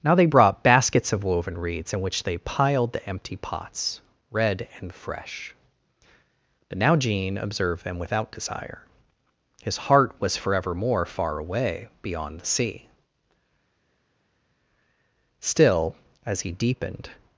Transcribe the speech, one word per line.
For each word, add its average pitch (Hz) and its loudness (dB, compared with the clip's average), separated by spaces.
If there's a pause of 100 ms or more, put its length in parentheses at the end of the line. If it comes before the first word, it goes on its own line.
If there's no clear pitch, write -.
Now 156 4
they 180 8
brought 127 6
baskets 127 4
of 101 -2
woven 87 0
reeds 85 -6
in 98 -2
which 95 -4
they 87 -2
piled 135 0
the - -8
empty - -8
pots, - -8 (300)
red 107 0 (120)
and 90 -10
fresh. - -12 (1120)
But 92 -8
now 131 6
Jean 101 0
observed 92 -2
them 90 -6
without 107 -4
desire. - -10 (760)
His - -6
heart 139 4
was - -2
forevermore 95 0
far 80 -4
away 92 -4 (140)
beyond 80 -8
the - -18
sea. - -4 (2500)
Still, 87 4 (320)
as 101 -4
he - -6
deepened 95 -4 (260)